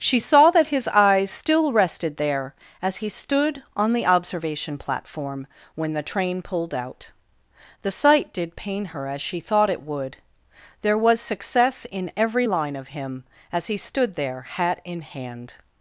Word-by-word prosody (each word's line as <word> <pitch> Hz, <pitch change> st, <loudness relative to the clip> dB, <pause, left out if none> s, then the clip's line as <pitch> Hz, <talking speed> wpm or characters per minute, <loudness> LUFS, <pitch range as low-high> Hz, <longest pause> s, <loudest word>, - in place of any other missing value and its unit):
She 255 Hz, -, +4 dB
saw 290 Hz, +6 st, +8 dB
that 330 Hz, -3 st, +4 dB
his 275 Hz, -4 st, -1 dB
eyes 195 Hz, -1 st, +5 dB
still 315 Hz, +6 st, +2 dB
rested 170 Hz, -, +1 dB
there 140 Hz, -2 st, -2 dB, 0.3 s
as 190 Hz, 0 st, -2 dB
he 215 Hz, +1 st, -5 dB
stood 280 Hz, +4 st, -1 dB
on 210 Hz, +2 st, +2 dB
the 240 Hz, -, 0 dB
observation 165 Hz, -4 st, 0 dB
platform 140 Hz, 0 st, -6 dB, 0.3 s
when 160 Hz, 0 st, -3 dB
the 150 Hz, -1 st, -2 dB
train 185 Hz, +2 st, -2 dB
pulled 170 Hz, -3 st, -5 dB
out. 125 Hz, +1 st, -7 dB, 0.7 s
The 195 Hz, -, -2 dB
sight 295 Hz, +7 st, +5 dB
did 170 Hz, -3 st, -5 dB
pain 200 Hz, 0 st, -5 dB
her 145 Hz, -6 st, -8 dB
as 140 Hz, +1 st, -5 dB
she 175 Hz, +2 st, -4 dB
thought 210 Hz, -1 st, +3 dB
it -, -, -2 dB
would. 140 Hz, -3 st, -6 dB, 0.6 s
There 210 Hz, 0 st, +2 dB
was 230 Hz, +1 st, +4 dB
success 240 Hz, +4 st, +1 dB
in 185 Hz, -3 st, -6 dB
every 230 Hz, +3 st, +2 dB
line 160 Hz, -9 st, -1 dB
of 135 Hz, 0 st, -10 dB
him 135 Hz, -3 st, -8 dB, 0.3 s
as 175 Hz, -1 st, -1 dB
he 215 Hz, -2 st, -2 dB
stood 245 Hz, -3 st, -1 dB
there, 130 Hz, -3 st, -4 dB
hat 175 Hz, +6 st, -2 dB
in 175 Hz, -1 st, -7 dB
hand. 125 Hz, -5 st, -11 dB
180 Hz, 170 wpm, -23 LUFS, 150-220 Hz, 0.7 s, saw